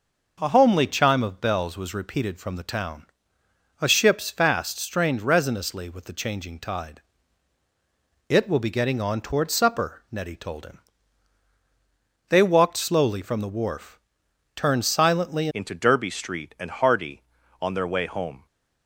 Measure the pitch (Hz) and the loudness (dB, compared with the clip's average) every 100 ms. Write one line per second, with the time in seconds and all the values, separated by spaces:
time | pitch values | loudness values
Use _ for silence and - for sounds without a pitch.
0 | _ _ _ _ 151 233 262 180 127 - | _ _ _ _ 4 6 8 6 2 4
1 | 143 135 107 95 117 101 87 95 92 104 | 4 6 0 -2 0 0 -2 -6 -8 -8
2 | 90 147 107 90 104 90 - 110 90 76 | -4 -4 -4 -6 -8 -8 -6 -6 -6 -10
3 | - _ _ _ _ _ _ _ 147 - | -18 _ _ _ _ _ _ _ 0 4
4 | 214 202 - - 165 98 - - - 180 | 4 2 -4 0 2 2 -4 -8 -6 -2
5 | 170 123 107 170 139 107 - 95 87 87 | 0 0 2 2 2 -4 -6 -8 -10 -12
6 | - 87 117 101 90 82 - 92 80 78 | -14 -8 -6 -6 -10 -12 -8 -8 -8 -16
7 | _ _ _ _ _ _ _ _ _ _ | _ _ _ _ _ _ _ _ _ _
8 | _ _ _ 165 226 147 113 120 123 127 | _ _ _ 2 4 0 0 0 0 0
9 | 101 110 - 143 156 - 233 233 92 - | -2 -4 -2 -4 -2 0 0 0 -6 -10
10 | _ 110 87 82 - 76 - - _ _ | _ -10 -10 -10 -10 -12 -14 -20 _ _
11 | _ _ _ _ _ _ _ _ _ _ | _ _ _ _ _ _ _ _ _ _
12 | _ _ _ 175 202 170 170 - - 165 | _ _ _ 4 6 6 4 0 0 2
13 | 135 101 - 113 101 107 110 73 - _ | 2 0 -4 -4 -4 -4 -4 -6 -14 _
14 | _ _ _ _ _ - 151 131 - - | _ _ _ _ _ -4 0 0 0 2
15 | 160 170 175 156 156 110 95 87 117 135 | 2 2 -2 -4 -4 -4 -8 0 2 2
16 | 104 - - 87 76 - 87 - 131 117 | 0 -10 -8 -10 -10 -12 -12 0 2 2
17 | 78 71 _ _ _ _ 92 95 90 92 | -2 -14 _ _ _ _ -4 -4 -2 -2
18 | 87 101 87 67 _ _ _ _ | -4 -6 -8 -10 _ _ _ _